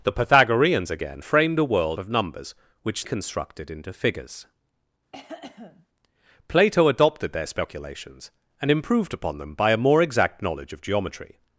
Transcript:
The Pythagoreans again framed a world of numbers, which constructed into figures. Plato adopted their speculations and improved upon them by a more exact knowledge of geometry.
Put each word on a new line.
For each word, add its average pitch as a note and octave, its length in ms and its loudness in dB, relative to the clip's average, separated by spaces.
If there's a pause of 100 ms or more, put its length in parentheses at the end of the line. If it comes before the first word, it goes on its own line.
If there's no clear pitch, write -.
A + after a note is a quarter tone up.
The - 80 0
Pythagoreans B2 760 4
again D2 340 -8
framed D#3+ 340 2
a D#3 80 2
world E2 340 0
of F#2 120 -10
numbers, F#2+ 440 -4 (280)
which - 240 -6
constructed - 640 -8
into D#2+ 240 -12
figures. - 540 -6 (2000)
Plato F3 400 4
adopted C#3+ 460 2
their D#2+ 120 -4
speculations C#2+ 880 -10 (300)
and C#3+ 100 2
improved F3 420 0
upon D2+ 260 -4
them D2 160 -12
by G#2+ 180 2
a A2 40 4
more C#3 260 4
exact A2+ 380 0
knowledge D#2 320 -4
of D#2+ 80 -14
geometry. - 600 -6 (180)